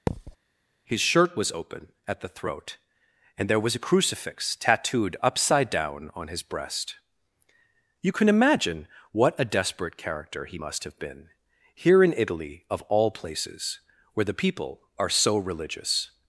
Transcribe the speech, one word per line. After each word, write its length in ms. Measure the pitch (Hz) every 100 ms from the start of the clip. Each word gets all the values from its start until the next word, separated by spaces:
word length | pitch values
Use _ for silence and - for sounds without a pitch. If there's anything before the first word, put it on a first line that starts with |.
| - - - _ _ _ _ _ _
His 140 | 113
shirt 360 | - 170 175 143
was 140 | 98
open 380 | 82 82 - - _ -
at 140 | 95
the 80 | 92
throat, 480 | - 87 73 - - _ _ _ _ _ -
and 100 | 101
there 100 | 110
was 160 | 113
a 100 | 120
crucifix 760 | - 185 - - - - - -
tattooed 580 | - 113 - 123 98 -
upside 460 | 123 - - 147 120
down 420 | 87 76 71 78
on 140 | 87 82
his 160 | 87
breast. 520 | - 82 71 - - - _ _ _ _ _ _ _ _ _ _
You 100 | -
can 160 | - 214
imagine 640 | 208 269 302 - 80 76 - _
what 260 | 107 127 -
a 60 |
desperate 500 | 107 101 92 - 85
character 480 | - - 78 76 -
he 160 | 69 85
must 280 | 76 -
have 140 | - _
been, 300 | 76 67 76 _ _ _ _
here 280 | _ 165 190
in 120 | 185
Italy 500 | 117 107 85 76 73 _
of 100 | 95
all 280 | - 107 110
places, 680 | - 85 78 - 85 - - _ _ _
where 100 | -
the 100 | 104
people 460 | 95 190 - 69 - _ -
are 120 | 95
so 260 | - 117 107
religious. 760 | 95 82 78 - - - - _